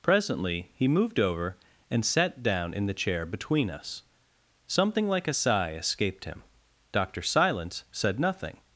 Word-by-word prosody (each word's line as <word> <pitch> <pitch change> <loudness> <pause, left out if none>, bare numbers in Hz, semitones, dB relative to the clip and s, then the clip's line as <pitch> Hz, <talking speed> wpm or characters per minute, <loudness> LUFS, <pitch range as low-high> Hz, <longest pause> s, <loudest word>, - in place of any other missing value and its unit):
Presently 90 - +1
he 130 - +1
moved 205 - +2
over 90 0 0 0.3
and 115 -2 +1
sat 155 +4 +3
down 90 -8 0
in 100 0 -2
the 100 - -1
chair 90 -3 -1
between 145 - -1
us. 75 -3 -9 0.6
Something 210 +4 +2
like 190 -2 0
a 155 - +1
sigh 105 - +2
escaped 95 +4 -1
him. - - -11 0.5
Doctor - - -1
Silence 85 0 +2
said - - -1
nothing. 185 +4 -2
110 Hz, 150 wpm, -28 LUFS, -, 0.6 s, sat